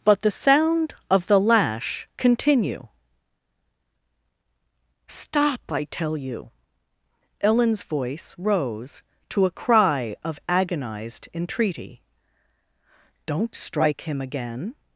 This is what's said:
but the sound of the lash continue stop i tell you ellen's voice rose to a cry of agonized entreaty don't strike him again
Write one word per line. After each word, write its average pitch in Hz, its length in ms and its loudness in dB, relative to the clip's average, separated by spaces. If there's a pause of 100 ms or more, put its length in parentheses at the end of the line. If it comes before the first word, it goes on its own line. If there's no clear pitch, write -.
but 208 200 4
the 214 100 2
sound 320 640 2 (160)
of 190 160 2
the 202 140 6
lash 185 640 0 (100)
continue 240 720 2 (2250)
stop - 680 -2
i 147 120 -2
tell 156 320 -4
you 120 340 -8 (880)
ellen's 220 420 2
voice 135 540 -6
rose 143 680 -4 (260)
to 190 160 2
a 180 60 0
cry 151 720 2
of 160 240 -4
agonized 135 880 -2
entreaty 170 680 -4 (1200)
don't 165 300 -4
strike - 460 0
him 143 200 -4
again 131 540 -6 (200)